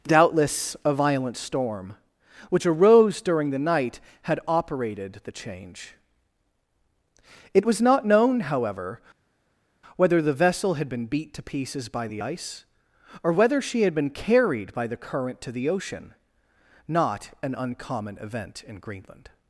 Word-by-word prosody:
Doubtless 155 -2 +4
a 150 - +2
violent 135 -4 0
storm, 110 - -5 0.5
which 180 0 0
arose 205 +5 +7
during 155 -5 0
the 135 - -3
night, 145 -6 -1 0.2
had - - -1
operated 120 - -4
the - - -11
change. 90 -1 -14 1.6
It 195 +3 +5
was 230 -1 +1
not 255 -1 +4
known, 235 +4 +5
however, 105 - -5 0.9
whether 175 -2 +4
the 150 -1 +1
vessel 180 +3 +2
had 150 -2 -5
been 120 -2 -6
beat 145 +5 -6
to - - -12
pieces 135 -3 -7
by 115 +1 -7
the 105 -1 -9
ice, 105 - -8 0.6
or 170 - +1
whether 240 +10 +4
she 235 -3 -2
had 185 -5 +3
been 150 -3 -1
carried 145 - +1
by 120 -1 -4
the 120 - -7
current 125 -3 -7
to 130 - -10
the 125 +4 -3
ocean; 190 0 -7 0.7
not 165 +1 -1
an 135 -2 -4
uncommon 125 -5 -8
event 110 -1 -11
in 105 -5 -16
Greenland. 100 -3 -16
145 Hz, 145 wpm, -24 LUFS, 120-175 Hz, 1.6 s, arose